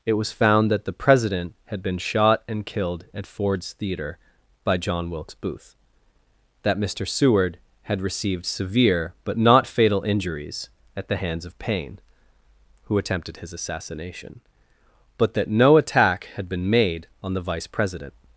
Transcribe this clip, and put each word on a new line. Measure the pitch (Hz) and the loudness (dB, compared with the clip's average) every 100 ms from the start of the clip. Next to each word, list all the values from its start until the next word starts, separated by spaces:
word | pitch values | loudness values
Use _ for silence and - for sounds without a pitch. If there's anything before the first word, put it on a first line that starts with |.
It | - | 0
was | 107 107 | 0 -2
found | - 110 107 107 | 2 4 6 4
that | 104 | 0
the | - | -2
President | - - 135 110 92 85 - | -2 4 4 4 -2 -6 -12
had | _ 101 | _ -8
been | 95 92 | -4 -4
shot | - 107 107 110 - | -2 2 4 4 -2
and | 107 | -8
killed | 101 107 90 87 - | -6 -4 -4 -4 -10
at | - 104 | -12 -12
Ford's | - 101 95 - - | -4 -2 -2 -6 -8
Theater | 101 85 76 - _ _ _ _ | -6 -4 -8 -10 _ _ _ _
by | - 92 | -2 -2
John | 92 87 85 | 0 -4 -4
Wilkes | 80 - | -8 -10
Booth; | - 95 71 - _ _ _ _ _ _ _ _ _ | -10 -8 -8 -16 _ _ _ _ _ _ _ _ _
that | 107 95 | -4 -2
Mister | 101 - | -4 -4
Seward | 98 - 139 104 92 85 _ _ | -6 2 4 4 2 -4 _ _
had | - 101 | -6 -4
received | 92 - 101 90 - | -2 -4 -4 -4 -6
severe | - 95 110 120 87 82 _ | -6 -2 2 4 2 -4 _
but | - 113 | -6 2
not | 113 127 127 | 6 6 4
fatal | - 110 101 | 2 2 2
injuries | 104 104 87 76 76 - - _ _ - | 0 -2 -2 -6 -8 -12 -14 _ _ -14
at | - | -6
the | |
hands | 101 90 82 | -4 -4 -6
of | 85 - | -8 -10
Payne, | - 98 69 - _ _ _ _ _ _ _ _ | -4 -4 -6 -14 _ _ _ _ _ _ _ _
who | _ 104 | _ -2
attempted | - 92 - - | 0 -6 -6 -14
his | 87 | -14
assassination; | 87 - 80 - 76 87 87 - - _ _ _ _ _ _ _ - | -10 -8 -8 -8 -10 -10 -12 -16 -18 _ _ _ _ _ _ _ -2
but | 110 | 0
that | 110 90 | 0 0
no | 107 131 156 | 4 8 6
attack | - 131 104 90 - - | 6 4 4 2 -8 -12
had | 90 | -6
been | 92 92 | -4 2
made | 117 101 82 - _ | 2 2 -2 -10 _
on | 95 | -6
the | 92 | -4
Vice | 90 85 - | -4 -6 -6
President. | - 101 87 69 _ _ | -4 -4 -4 -14 _ _